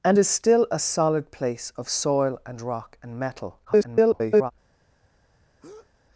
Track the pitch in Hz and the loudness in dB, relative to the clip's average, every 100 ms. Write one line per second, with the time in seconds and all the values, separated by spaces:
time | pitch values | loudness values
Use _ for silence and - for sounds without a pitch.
0 | 180 202 190 - 220 233 233 160 - - | 4 4 4 2 4 4 2 -2 -4 0
1 | 156 156 - - 127 120 - - 120 - | 0 0 -4 -6 -6 -6 -12 -12 -8 -4
2 | 151 139 135 127 - 120 120 117 110 - | 0 0 0 -4 -12 -12 -8 -8 -10 -20
3 | 123 117 131 - 95 - - 214 - 123 | -14 -8 -8 -8 -14 -14 0 2 2 2
4 | 226 - 110 208 127 _ _ _ _ _ | 2 2 2 2 0 _ _ _ _ _
5 | _ _ _ _ _ _ 330 427 _ _ | _ _ _ _ _ _ -20 -20 _ _
6 | _ | _